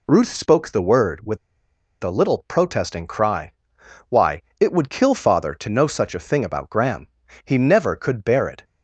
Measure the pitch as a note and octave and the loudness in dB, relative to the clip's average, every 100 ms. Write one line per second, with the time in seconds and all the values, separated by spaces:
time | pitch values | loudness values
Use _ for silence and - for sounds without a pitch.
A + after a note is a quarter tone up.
0 | - F3+ B3 - - D#3+ - G#2+ F2+ B2 | 4 2 2 -4 2 2 2 -2 2 2
1 | G2 C#2+ G#2+ G#2+ _ _ _ _ _ _ | 2 -4 -8 -8 _ _ _ _ _ _
2 | F#2 G2 G3+ A#2+ _ - F3 A2+ F2 F2 | -6 -2 0 -2 _ -2 -2 -2 -6 -8
3 | E2+ - G#2+ F#2 D2+ _ _ _ - - | -10 -2 -2 -2 -10 _ _ _ -20 -20
4 | _ A#2+ E2 D2+ _ _ G#3 F3+ C#3 - | _ 2 2 -2 _ _ 0 0 -4 0
5 | C4+ B3+ - F2+ D2+ C#2+ - A2 D3 - | 0 2 2 2 -2 -8 -4 0 0 -2
6 | G#2 - - D3 F#2+ C#2+ C#2+ G#2+ B2+ F2+ | -4 -6 -4 -4 -2 -8 -4 -2 -2 -4
7 | - _ _ - - C3+ C3 G#3 C3+ E2 | -14 _ _ -20 -2 0 4 2 2 -4
8 | - A#2+ A#2 C3 F2 - _ _ | -4 -4 0 0 0 -8 _ _